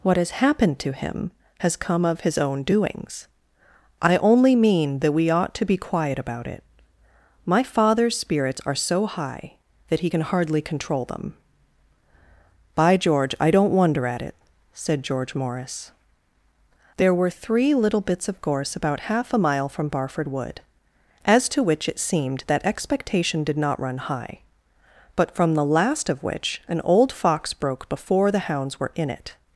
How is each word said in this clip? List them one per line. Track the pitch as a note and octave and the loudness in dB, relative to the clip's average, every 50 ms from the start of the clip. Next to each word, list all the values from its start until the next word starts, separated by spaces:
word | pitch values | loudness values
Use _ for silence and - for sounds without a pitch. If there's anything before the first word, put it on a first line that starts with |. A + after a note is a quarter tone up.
| - | 2
What | F#3+ F3+ | 2 2
has | F3 F3 - | 2 0 -2
happened | - - B3+ C#4 D4+ - G#3+ F3 C#3 - | 0 0 2 2 4 4 2 2 2 -2
to | - C#3+ C3+ | -6 -8 -6
him | - - - - - - F3+ _ _ _ _ _ _ | -6 -6 -6 -6 -6 -6 -8 _ _ _ _ _ _
has | - F3 - | -2 -2 -2
come | - - - E3+ E3+ F3 | -2 -4 -2 0 0 2
of | E3+ E3 - | 0 0 0
his | - E3 D#3 - | -2 -2 0 0
own | D3 C#3 C3+ C#3 C3+ | -2 -2 -2 -4 0
doings. | - F#3+ G#3+ G3 - - - - - - - - _ _ _ _ _ _ _ _ _ _ _ _ _ _ _ | 0 2 2 0 -2 -4 -8 -12 -14 -14 -18 -18 _ _ _ _ _ _ _ _ _ _ _ _ _ _ _
I | E3 E3+ F3+ | 2 2 4
only | - - G#3 A#3 B3 B3+ C4 C4 | 4 6 6 6 6 6 6 6
mean | A#3+ A3 G#3+ G3 E3+ D3+ C#3+ C#3 C3+ | 6 6 6 6 4 2 0 0 0
that | D3+ D#3 D3 | 0 2 2
we | D#3+ E3 E3 | 2 2 2
ought | E3 E3+ F3+ - _ | 2 2 0 -2 _
to | - G#3+ | -4 0
be | F#3 G3 | 0 0
quiet | F3+ - - - E3 D#3 C#3+ C3+ | -2 -2 -4 -2 -2 -2 -2 -2
about | C3+ - - A#2+ A#2+ A#2 | -4 -6 -8 -10 -10 -10
it. | - - - _ _ _ _ _ _ _ _ _ _ _ _ _ _ _ _ _ | -12 -12 -14 _ _ _ _ _ _ _ _ _ _ _ _ _ _ _ _ _
My | - F3 A3+ | 0 2 2
father's | C4 - - A#3 G#3+ G#3+ A3 A3+ A#3 A#3 A3+ | 0 0 2 2 4 4 4 4 2 0 0
spirits | - - - E3+ D3 C3+ C3 C3 - - | -4 -4 -2 -2 0 0 -2 -2 -4 -4
are | - C#3+ | -4 -4
so | - - - F3 F#3 G#3+ | -2 -2 -2 0 0 -2
high, | G3+ - F3+ D3+ C3 B2 - - - _ _ _ _ _ _ _ _ | -2 -4 -6 -8 -8 -8 -12 -14 -16 _ _ _ _ _ _ _ _
that | D#3+ D#3+ | -2 0
he | F3 | 0
can | E3+ - E3 | -2 0 -2
hardly | D#3 - - F3+ F3 D#3 D#3 D3+ | -2 0 0 0 0 0 0 -2
control | D3 - D#3+ C3+ - - D#3 C3+ A#2+ | -2 -2 -6 -6 -4 -4 -4 -4 -4
them." | - - G1+ - - - _ _ _ _ _ _ _ _ _ _ _ _ _ _ _ _ _ _ _ - _ _ _ _ _ _ _ _ | -6 -8 -8 -8 -12 -12 _ _ _ _ _ _ _ _ _ _ _ _ _ _ _ _ _ _ _ -20 _ _ _ _ _ _ _ _
"By | - D#3 F3 F#3+ | 2 4 4 4
George, | F#3 - F3+ D3+ C#3 C3+ C3+ - - | 4 4 2 2 2 0 -2 -2 0
I | C#3+ D#3+ | 2 4
don't | E3 G3 G3+ G3+ | 4 4 4 4
wonder | - F#3 F#3 E3 D3 C#3+ B2 | 4 4 4 4 2 0 -2
at | B2 B2 A#2+ | -2 -4 -6
it," | B2+ - - _ _ _ _ _ _ _ | -8 -10 -12 _ _ _ _ _ _ _
said | _ - - - D#3 C#3 | _ -8 -4 -2 -2 -2
George | B2+ - C#3 C3 B2+ B2+ - | -2 -4 -4 -4 -4 -4 -6
Morris. | C#3+ C3 B2+ A#2+ B2+ B2+ B2+ - - - - _ _ _ _ _ _ _ _ _ _ _ _ _ _ _ _ _ _ _ _ _ | -6 -6 -6 -6 -8 -10 -12 -14 -14 -16 -18 _ _ _ _ _ _ _ _ _ _ _ _ _ _ _ _ _ _ _ _ _
There | - F#3+ F#3 F3+ | 0 2 2 4
were | F3 F3+ F3+ | 2 0 -2
three | - - - - A3+ A#3 B3+ C#4+ D4 | -2 -6 -4 -2 0 2 2 2 2
little | C4 G#3+ G#3+ A3 G#3+ | 2 2 2 0 0
bits | G3+ - F3+ - - - | 0 -2 -4 -2 -4 -8
of | G3 _ | -8 _
gorse | - D#3 C#3+ C3+ C#3+ - - | -4 -2 -2 -2 -4 -6 -6
about | - - D3+ D3 - - - | -4 -2 -2 -2 -4 -4 -4
half | G#3+ A#3 B3+ - - | -4 -4 -2 0 0
a | A3+ | 2
mile | F3+ D3+ C#3+ C#3 C#3 C#3 | 2 2 0 0 -2 -4
from | - - D3+ D3 | -4 -4 -4 -2
Barford | - C#3 C3 C3+ - - D3+ | -2 -4 -4 -4 -4 -6 -6
Wood, | C#3+ C3+ C3+ A#2+ A#2 - - _ _ _ _ _ _ _ _ _ _ _ _ _ | -4 -4 -6 -6 -8 -10 -14 _ _ _ _ _ _ _ _ _ _ _ _ _
as | G3+ G#3 B3+ C4 - | 4 4 4 4 2
to | - D4 | 0 0
which | B3+ F3 D#3 D3+ - - | 2 2 2 0 -2 -6
it | - - | -6 -6
seemed | - - - E3 C#3 C3 C3+ C3 - - | -4 -2 -2 -2 0 -2 -6 -6 -2 -2
that | D3+ C#3 - | -2 0 0
expectation | G3 G#3+ - - - C#4+ C4+ - - - F#3 E3+ - - D#3+ D3+ | -2 -4 -4 -4 -4 -4 -4 -2 -2 -2 0 0 0 -2 -2 -2
did | D#3 D3 | -2 -2
not | D3+ D3+ C#3+ C#3 - | 0 0 -2 -2 -2
run | C3+ C3 B2+ | -4 -6 -6
high, | B2+ - - C#3+ B2 A2+ - - - _ _ _ _ _ _ _ _ _ _ _ - - _ _ | -6 -6 -6 -6 -6 -6 -12 -14 -18 _ _ _ _ _ _ _ _ _ _ _ -20 -20 _ _
but | - E3+ - | 0 0 0
from | - - F3 E3 D#3 | 2 2 2 4 4
the | D#3 D3 | 2 2
last | C#3+ D3+ D#3+ F#3 B3+ D4+ - - - | 2 2 2 2 2 -2 -2 -2 -4
of | D3 C3+ | -4 -2
which | - - - - - - - - _ - | -4 -6 -6 -4 -6 -8 -8 -8 _ -6
an | E3 D#3+ | -6 -4
old | - - F3 G#3 C4 C4+ | 2 4 4 4 4 4
fox | - - - F3+ D#3 D#3 - - - | 0 0 0 0 0 0 -4 -10 -8
broke | _ - C#3 C3 - - _ | _ -4 -4 -4 -6 -6 _
before | D#3 - - - F#3 F#3+ G3 G3+ | -8 -8 -2 0 0 2 2 2
the | G3 G3 - | 0 0 -2
hounds | - D#3 C#3 C3+ C3+ - - | -2 -4 -4 -4 -6 -6 -6
were | C3+ - _ | -6 -6 _
in | - D#3+ C3+ | -4 -4 -4
it. | - - - - - _ _ _ _ | -6 -8 -12 -20 -20 _ _ _ _